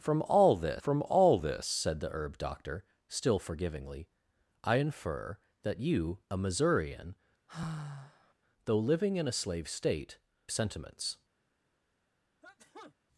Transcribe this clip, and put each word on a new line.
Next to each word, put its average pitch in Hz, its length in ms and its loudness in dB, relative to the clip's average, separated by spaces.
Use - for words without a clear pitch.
"From 156 220 2
all 185 320 8
this 80 280 -2
from 143 240 0
all 175 340 6
this," 73 300 -2
said - 360 -2
the 78 80 -4
herb 76 280 -6
doctor, 71 460 -8
still 107 320 0
forgivingly, 76 680 -6
"I 117 140 4
infer, 85 600 -4
that 92 160 -4
you, 101 400 -2
a 98 80 -4
Missourian, 95 800 0
though 110 120 4
living 165 400 2
in 165 100 0
a 120 120 -2
slave 85 280 -4
state, - 520 -4
sentiments." - 680 -6